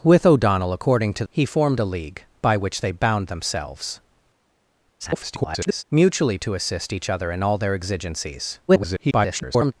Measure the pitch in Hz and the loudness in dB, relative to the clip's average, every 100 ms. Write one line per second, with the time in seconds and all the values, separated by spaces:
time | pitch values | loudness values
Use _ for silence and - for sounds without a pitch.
0 | 160 175 185 143 104 95 90 90 - 123 | 8 6 8 6 4 2 0 -2 0 2
1 | 107 95 110 - 139 160 147 123 101 90 | 0 -2 -4 -2 0 0 0 0 -2 -4
2 | 76 - - _ 123 104 98 - 101 87 | -8 -14 -20 _ 0 2 0 -4 -6 -2
3 | 117 107 95 90 - 92 69 65 - - | 0 0 -4 -6 -6 -6 -8 -10 -12 -12
4 | _ _ _ _ _ _ _ _ _ _ | _ _ _ _ _ _ _ _ _ _
5 | - 165 - - - - 175 - - 151 | -8 -8 -8 -6 -4 -2 -2 -4 0 4
6 | 185 - 147 95 - 92 - 87 - 95 | 4 4 0 0 -4 -4 -4 -6 -4 -6
7 | - 92 87 87 98 104 101 98 90 95 | -4 -4 -2 -2 0 0 0 -2 -4 -4
8 | 87 78 - 67 - - - 185 92 95 | -6 -8 -10 -10 -12 -10 2 2 4 -2
9 | 151 117 98 - 127 123 135 - | 0 2 2 -2 -2 0 0 -2